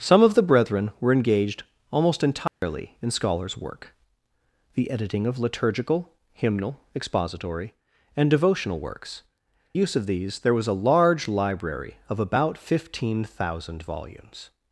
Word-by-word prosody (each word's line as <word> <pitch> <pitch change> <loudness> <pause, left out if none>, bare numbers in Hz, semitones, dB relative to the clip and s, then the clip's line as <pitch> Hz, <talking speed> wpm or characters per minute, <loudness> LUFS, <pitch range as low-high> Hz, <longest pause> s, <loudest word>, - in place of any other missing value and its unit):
Some 190 +4 +9
of 225 -2 +8
the 235 - +7
Brethren 115 - +4
were 125 +1 +4
engaged 105 -5 +2 0.3
almost 160 +1 +2
entirely 140 -1 -3
in 120 - -2
scholars 95 -6 -1
work - - -13 0.8
the 125 - -1
editing 110 -4 -2
of 125 +1 -2
liturgical, 125 +8 -1 0.2
hymnal, 110 +3 -2
expository, 85 +3 -4 0.4
and 145 0 +5
devotional 150 - +3
works, - - -10 0.6
use 195 -3 +1
of 105 - 0
these 95 +1 -3
there 120 +3 +3
was 115 -1 -1
a 100 -3 -1
large 170 +2 +5
library 100 -3 -3
of - - -3
about 150 - +1
fifteen 120 -9 -2
thousand 85 -6 -7
volumes. - - -12
115 Hz, 135 wpm, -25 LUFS, 100-150 Hz, 0.8 s, Some